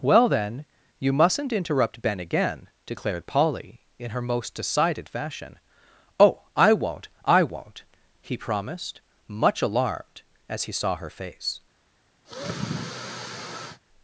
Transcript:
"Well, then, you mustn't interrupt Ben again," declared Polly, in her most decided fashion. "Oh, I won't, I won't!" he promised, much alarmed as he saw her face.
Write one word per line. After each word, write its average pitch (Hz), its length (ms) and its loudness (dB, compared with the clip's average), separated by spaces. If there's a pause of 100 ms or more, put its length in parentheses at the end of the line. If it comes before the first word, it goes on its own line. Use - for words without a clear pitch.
"Well, 196 260 6
then, 117 360 -2 (320)
you 135 160 2
mustn't 185 400 2
interrupt 156 480 0
Ben 104 180 -2
again," 101 500 -2 (180)
declared 98 400 -4
Polly, 120 540 0 (160)
in 120 140 -8
her 123 100 -4
most 120 320 -4
decided 147 560 0
fashion. - 480 -8 (600)
"Oh, - 260 6 (120)
I 185 160 6
won't, 107 380 0 (140)
I 175 180 6
won't!" 85 400 -6 (380)
he - 160 -6
promised, 113 640 -4 (260)
much 117 340 0
alarmed 110 600 -2 (260)
as 110 140 -4
he 104 100 -8
saw 95 220 -2
her 80 160 -8
face. - 500 -8 (2500)